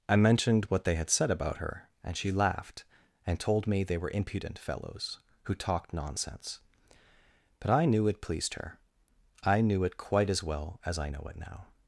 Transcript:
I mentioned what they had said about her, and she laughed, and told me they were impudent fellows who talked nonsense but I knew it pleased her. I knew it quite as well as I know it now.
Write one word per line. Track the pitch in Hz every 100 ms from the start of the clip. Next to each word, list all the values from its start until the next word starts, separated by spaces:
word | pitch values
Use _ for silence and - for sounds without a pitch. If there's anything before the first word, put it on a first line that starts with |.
| -
I |
mentioned | 104 107 117 - 110
what | 101 95
they | -
had | 82 80
said | - 156
about | 92 78 -
her, | - - - _
and | - 82
she | 98
laughed, | 95 98 - - - - _ _ _
and | - 85
told | - 107 107
me | 98
they | 95 85
were | 85
impudent | 104 98 98 - 92
fellows | - 69 50 - - - _ _
who | -
talked | 95 - 87 -
nonsense | 85 73 76 - - - - _ _ _ - _ _ _ _ _ _
but | -
I | 131
knew | 165 110 107
it | 98
pleased | - 82 -
her. | - 85 - _ _ _ _ _ _
I | 95 101
knew | 113 98
it | 90
quite | - - 101 101
as | 90
well | 87 73 76 -
as | - 82
I | 73
know | 71 73
it |
now. | - - - - _